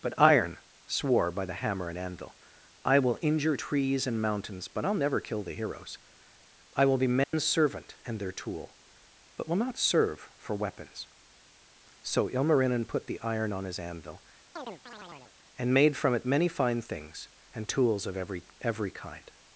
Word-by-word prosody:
But - - -4
Iron - - +7 0.3
swore 85 - +2
by 95 +2 -4
the 90 - -7
hammer 95 -1 -3
and 85 +1 -7
anvil, 90 -1 -8 0.5
'I 135 +1 +6
will 125 -3 +1
injure 155 -1 +2
trees 135 -2 0
and 115 -3 -1
mountains, 100 -3 -3
but - - -5
I'll 205 - +1
never 145 -5 +1
kill 110 -3 -5
the 90 - -8
heroes. - - -7 0.8
I 135 - +5
will 135 -1 +4
be 130 0 +2
men's 135 +5 +1
servant 155 -1 +1
and 110 -3 -5
their 95 -2 -4
tool, 95 - -9 0.6
but - - -8
will 170 - +1
not 245 +4 -1
serve - - +2
for - - -6
weapons.' - - -7 0.9
So - - 0
Ilmarinen 130 -4 +2
put - - -4
the - - -6
iron 110 -2 -2
on 95 0 -5
his 90 -1 -6
anvil, 85 -2 -10 1.4
and 125 0 0
made 145 +2 +6
from 125 - +2
it 120 - -2
many 145 +7 +3
fine 125 -7 0
things 75 -9 -10 0.3
and 110 0 -8
tools 115 -7 +2
of 95 - -5
every 95 -2 -6 0.2
every 110 -5 -2
kind. - - -13
120 Hz, 170 wpm, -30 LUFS, 95-135 Hz, 1.4 s, Iron